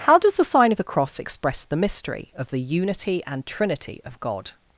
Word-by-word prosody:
How 305 +3 +8
does 400 +2 +4
the 360 - +3
sign 250 -7 +6
of 220 - -2
the 190 - -4
Cross 140 -2 0
express 140 -2 +1
the 145 - -6
mystery 200 +6 -1
of 130 -3 -10
the 130 -2 -5
Unity 180 +6 -2
and 135 -1 -9
Trinity 185 - -4
of - - -18
God? - - -8
180 Hz, 215 wpm, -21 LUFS, 140-220 Hz, -, How